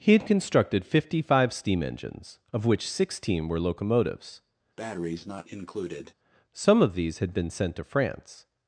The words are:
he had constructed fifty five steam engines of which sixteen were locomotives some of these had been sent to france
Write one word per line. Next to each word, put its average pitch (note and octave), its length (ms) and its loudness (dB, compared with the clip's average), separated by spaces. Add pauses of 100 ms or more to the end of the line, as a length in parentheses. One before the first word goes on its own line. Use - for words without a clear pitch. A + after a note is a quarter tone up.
he G#3 120 6
had G#3+ 120 6
constructed C3 580 2
fifty D#3+ 380 0
five C3 320 2
steam F2+ 300 0
engines - 560 -10 (120)
of A2 140 -4
which A2+ 240 2
sixteen F2+ 580 -2
were E2 120 -2
locomotives G2 840 -2 (2000)
some A3 300 4
of G#2+ 100 2
these E2 260 -4
had F2+ 140 -4
been F2 160 -2
sent F2 280 -4
to D#2+ 60 -10
france - 640 -6 (220)